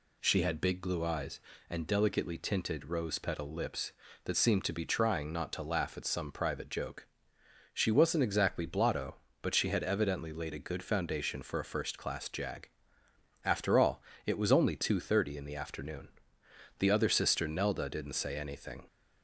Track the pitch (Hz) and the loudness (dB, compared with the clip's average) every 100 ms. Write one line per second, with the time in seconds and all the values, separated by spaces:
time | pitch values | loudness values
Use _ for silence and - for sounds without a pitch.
0 | _ _ - 95 87 78 92 92 92 87 | _ _ 2 2 2 2 0 0 0 0
1 | 82 80 - - - - - 87 80 101 | 0 0 -4 -10 -16 -20 -6 -6 0 4
2 | 104 101 - 85 - 98 - 76 73 85 | 4 2 -2 -4 -2 -2 0 -6 -2 -2
3 | 82 - - 85 73 80 71 - - _ | -2 -4 -4 -4 -4 -4 -4 -6 -10 _
4 | - - - 90 - 101 - 87 78 - | -20 -10 -4 2 4 4 2 -4 -4 0
5 | 113 87 73 82 82 - 76 82 69 - | 2 0 -2 -4 -4 -6 -2 -2 -2 -6
6 | - - 73 - 82 71 69 - 67 - | -4 -4 -4 -2 -2 -2 -4 -4 -4 -8
7 | - _ _ _ _ - _ - - 110 | -18 _ _ _ _ -20 _ 0 4 6
8 | 165 165 117 101 95 - 82 95 117 82 | 4 4 2 4 2 0 -2 2 2 2
9 | 67 - _ _ 95 - 98 95 82 98 | -4 -10 _ _ -2 0 0 0 0 2
10 | 98 90 80 78 80 76 - 90 - 104 | 2 0 -4 -4 -4 -6 -4 -6 0 -2
11 | 82 78 - 76 - 80 73 78 69 - | 0 -2 -4 -6 -4 -4 -4 -4 -6 -6
12 | 76 71 - - 67 73 - _ _ _ | -6 -6 -8 -6 -6 -8 -14 _ _ _
13 | _ _ _ _ 95 87 - 117 90 71 | _ _ _ _ -2 0 4 4 4 2
14 | - - - 90 101 143 131 76 - 98 | -14 -8 -4 0 6 6 6 2 0 0
15 | - 107 78 71 71 73 - - 73 76 | 4 2 2 -4 -6 -6 -6 -6 -6 -8
16 | 65 - _ _ _ - - _ 98 104 | -12 -20 _ _ _ -20 -20 _ 4 4
17 | 107 - 92 - 78 82 104 90 71 78 | 4 2 2 0 0 0 0 0 -2 -4
18 | 69 - 80 71 73 71 - 60 - _ | -6 -4 -4 -4 -6 -8 -10 -12 -14 _
19 | _ _ | _ _